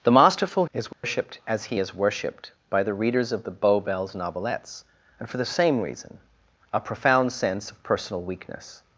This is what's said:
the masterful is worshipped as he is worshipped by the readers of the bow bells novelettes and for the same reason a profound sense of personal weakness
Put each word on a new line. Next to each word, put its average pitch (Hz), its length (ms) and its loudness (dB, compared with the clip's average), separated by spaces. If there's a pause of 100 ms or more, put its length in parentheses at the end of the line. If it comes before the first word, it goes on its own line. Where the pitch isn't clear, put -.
the 120 80 6
masterful 180 640 6
is 117 160 -4
worshipped - 560 -8
as 110 200 -4
he 110 140 -4
is 95 160 -4
worshipped 98 580 -4 (180)
by 98 120 2
the 101 120 -2
readers 117 360 0
of 110 140 -4
the 95 80 -6
bow 101 300 4
bells 95 340 -4
novelettes 90 720 -6 (340)
and - 80 -12
for - 80 -6
the 127 80 2
same 151 380 2
reason 67 340 -8 (560)
a 104 80 2
profound 131 500 2
sense 101 400 -4
of - 140 -20
personal 95 380 -2
weakness - 640 -12 (140)